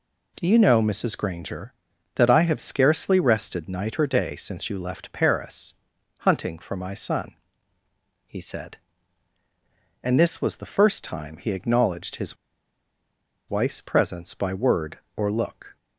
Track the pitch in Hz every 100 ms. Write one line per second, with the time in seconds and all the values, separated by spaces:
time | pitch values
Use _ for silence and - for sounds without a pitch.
0 | _ _ _ - 175 233 185 113 107 101
1 | 117 - 98 85 85 80 101 _ _ _
2 | _ - 120 135 170 139 - - 131 156
3 | - 190 139 107 - 87 85 92 107 -
4 | 147 120 82 73 - 92 - 98 90 95
5 | - - 160 87 - - - _ _ _
6 | _ _ 190 160 92 82 - 92 92 98
7 | - 143 80 _ _ _ _ _ _ _
8 | _ _ _ 98 - 82 - - _ _
9 | _ _ _ _ _ _ _ _ _ _
10 | 127 127 170 - 123 - 104 - 208 -
11 | - 82 76 78 113 95 120 120 110 87
12 | - - 104 - _ _ _ _ _ _
13 | _ _ _ _ _ 104 127 - - -
14 | 101 87 87 - 95 95 127 92 78 -
15 | _ - 104 110 104 _ - - _